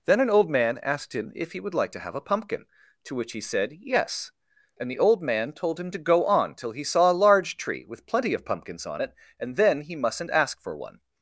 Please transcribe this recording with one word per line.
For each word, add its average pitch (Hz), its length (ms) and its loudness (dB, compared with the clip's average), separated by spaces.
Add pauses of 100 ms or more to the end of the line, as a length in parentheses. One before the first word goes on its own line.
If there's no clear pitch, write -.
Then 202 140 4
an 247 100 2
old 208 200 4
man 123 300 2
asked - 340 -4
him 110 220 -4
if 160 160 -6
he 190 80 -10
would 196 140 -8
like 107 200 0
to 92 80 -12
have 87 160 -10
a 143 60 -6
pumpkin, - 440 -4 (380)
to - 100 -12
which 117 200 -4
he 113 60 -8
said 113 400 -2
"yes", - 520 -4 (460)
and 123 120 -8
the 123 80 -8
old 196 240 4
man 120 300 -2
told 165 260 -4
him 180 120 -8
to 185 80 -8
go 170 260 4
on 143 300 2
till 117 180 -8
he 139 120 -10
saw 180 280 4
a - 20 2
large 190 440 4
tree 67 280 -6
with 110 200 -14
plenty 233 280 0
of - 120 -4
pumpkins 85 400 -6
on 78 160 -6
it, 131 140 -4 (260)
and 127 160 -8
then 175 260 4
he 160 140 -10
mustn't 131 340 -4
ask - 320 0
for 82 140 -8
one. 52 240 -12 (220)